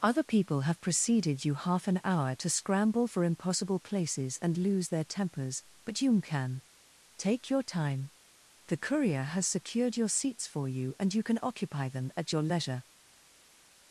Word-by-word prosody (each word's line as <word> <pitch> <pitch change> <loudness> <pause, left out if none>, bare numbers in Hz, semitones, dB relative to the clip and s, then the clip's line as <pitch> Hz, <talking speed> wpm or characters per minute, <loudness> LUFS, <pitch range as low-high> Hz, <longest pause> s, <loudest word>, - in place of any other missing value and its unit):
Other 235 +10 +5
people 185 - +2
have 165 +4 0
preceded 175 - +3
you 150 - +2
half 180 +6 -1
an 185 -1 +2
hour 145 -9 +1
to 175 - -2
scramble 215 +7 +3
for 190 -6 0
impossible 180 +3 0
places 150 -9 -2
and 170 -1 +1
lose 185 -2 +1
their 165 -3 0
tempers, 150 -7 -4 0.2
but 230 +1 -3
you 245 -7 +5
can 130 -4 -4 0.5
take 235 +7 -1
your 270 0 +4
time; 145 - -3 0.6
the - - -1
courier 245 - +1
has 175 +8 -1
secured 235 +6 0
your 225 -2 +2
seats 255 +4 +1
for 145 -3 -4
you, 130 0 -4
and 195 -2 +1
you 220 - +3
can 230 +1 +1
occupy 200 - -3
them 130 0 -6
at 170 -1 -2
your 155 -2 +2
leisure. 150 -6 -1
175 Hz, 170 wpm, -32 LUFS, 145-210 Hz, 0.6 s, Other